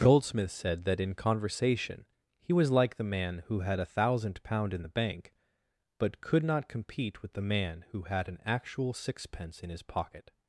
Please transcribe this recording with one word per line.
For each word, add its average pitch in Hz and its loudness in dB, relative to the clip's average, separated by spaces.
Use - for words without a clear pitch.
Goldsmith 123 6
said 87 -2
that 92 2
in 95 0
conversation 110 0
he - -6
was 170 4
like 127 4
the - -4
man 92 -2
who 110 0
had 92 0
a 90 0
thousand 110 0
pound 107 -2
in 87 -6
the 80 -10
bank, 95 -4
but - 0
could 160 2
not 156 -2
compete 113 -6
with - -12
the 101 -6
man 98 0
who 98 -6
had 92 -2
an 90 -12
actual 127 -4
sixpence - -10
in 87 -10
his 85 -8
pocket. - -8